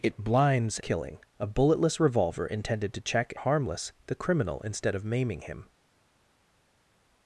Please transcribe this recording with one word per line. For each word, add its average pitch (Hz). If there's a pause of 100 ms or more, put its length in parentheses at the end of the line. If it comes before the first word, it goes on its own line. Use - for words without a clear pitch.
"It 113
blinds 117
killing 78 (160)
a 104
bulletless 147
revolver 95
intended 107
to -
check -
harmless 127 (140)
the -
criminal 123
instead 107
of 98
maiming 113
him. - (1600)